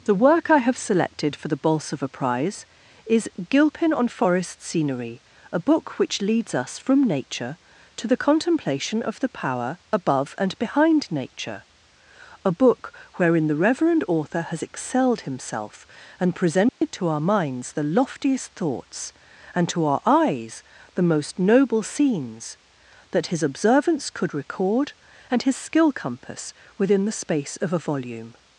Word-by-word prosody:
"The 210 - +3
work 310 - +5
I 310 - +9
have 260 -2 +1
selected 160 -6 0
for - - -10
the 155 - -2
'Bolsover' 155 -1 -1
prize 135 - -3 0.4
is 225 -1 +2 0.2
Gilpin 305 +3 +4
on 245 -4 +2
Forest 180 -5 0
Scenery, 130 -7 -4 0.3
a 180 - -1
book 310 - 0
which 330 - 0
leads 225 +3 0
us 125 +2 -4
from 270 +2 +4
Nature 255 - -3 0.4
to 230 - -5
the 255 - +3
contemplation 285 - +1
of 225 - -6
the 265 - -1
Power 125 - -4 0.2
above 140 -9 +1
and 195 -1 -1
behind 295 +5 +3
Nature; - - -7 0.8
a 195 - +3
book 255 - +2 0.2
wherein 165 -3 +4
the 155 -1 +1
reverend 315 - +3
author 165 0 -1
has 165 -1 -7
excelled 255 -3 0
himself 125 - -9 0.3
and 180 -1 +1
presented 190 - +1
to 180 - -3
our 155 -2 -1
minds 155 -9 -1
the 155 - -3
loftiest 255 - -1
thoughts, - - -6 0.4
and 175 -1 +1
to 165 -2 0
our 140 -2 +1
eyes 245 - +2 0.3
the 185 - +1
most 155 -4 +1
noble 225 +3 +5
scenes, 150 - -2 0.5
that - - 0
his 170 -2 -3
observance 255 - +2
could 185 - -4
record, 195 - -1 0.4
and 245 -2 +2
his 270 -2 +1
skill 320 -1 +3
compass 130 - -9 0.2
within 195 0 +3
the 220 0 -3
space 150 -6 -3
of - - -3
a - - +2
volume. 125 -7 -7
190 Hz, 150 wpm, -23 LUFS, -, 0.8 s, I